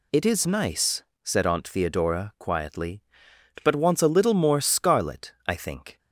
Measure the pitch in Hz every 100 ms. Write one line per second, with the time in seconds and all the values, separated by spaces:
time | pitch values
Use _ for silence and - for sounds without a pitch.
0 | _ 147 208 220 165 208 131 78 - -
1 | _ _ - 104 87 85 - 95 87 92
2 | 82 85 101 _ - 82 76 - 85 101
3 | _ _ - _ _ - 151 147 170 175
4 | 160 165 226 202 151 143 - - 185 143
5 | 78 62 - _ - 87 - 67 - _
6 | _